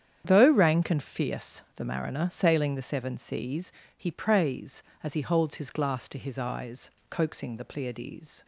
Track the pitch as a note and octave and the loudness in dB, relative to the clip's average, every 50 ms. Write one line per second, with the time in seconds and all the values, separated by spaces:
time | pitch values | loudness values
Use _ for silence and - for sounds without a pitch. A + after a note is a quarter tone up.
0 | _ _ _ _ - - F#3+ G3 A#3+ D4+ D4 A3 F3 D#3 D#3+ E3+ E3+ - E3+ D3 | _ _ _ _ 2 6 8 8 10 8 8 8 6 6 6 4 2 2 0 0
1 | - - - - D3+ - - - - - - - - _ _ - C#3 A#2+ B2 C3 | 0 -6 -4 -4 -2 -2 -2 -4 -6 -8 -8 -10 -12 _ _ -6 -4 -4 -4 -4
2 | B2+ - B2+ C#3+ E3+ F3+ - - - E3+ E3 D#3 D3+ C#3+ C#3 C3+ C3 - - C3 | -4 -4 -2 -2 -2 -2 0 2 4 4 4 4 2 0 0 -4 -4 -4 -4 -4
3 | A#2 C3 B2+ B2 - - C3 B2+ - B2+ C3+ E3 F#3 - _ - - _ _ _ | -2 -4 -6 -6 -8 -6 -6 -4 -4 -4 -4 -4 -6 -8 _ -18 -20 _ _ _
4 | - F3+ - - - - A3 G3 E3+ C#3+ C3 - - C3+ - - _ _ _ _ | -6 -6 -6 -2 0 2 4 4 4 2 -2 -4 -8 -10 -12 -12 _ _ _ _
5 | - - - D#3 C#3 - E3+ E3 D#3+ D3+ - - D3 - - - D3 C#3 C3 B2 | -8 -4 -4 -4 -2 2 2 2 2 0 -2 -6 -6 -4 -2 -2 -2 -2 -2 -4
6 | - - - B2+ G2+ C#3 A#2+ C3+ B2 B2 A#2+ A#2+ B2 A#2+ A#2+ - - - _ _ | -6 -8 -10 -8 -8 -6 -6 -4 -4 -4 -4 -6 -8 -8 -10 -10 -12 -12 _ _
7 | _ _ - - E3 D3+ - - - B2+ A#2 A2 B2 - - D3 C3 B2 A2+ A#2 | _ _ -2 -2 0 0 -2 -6 -6 -6 -8 -8 -10 -8 -6 -6 -6 -6 -6 -8
8 | A#2+ - G2 - D#3+ - - - _ | -10 -10 -10 -12 -14 -14 -14 -14 _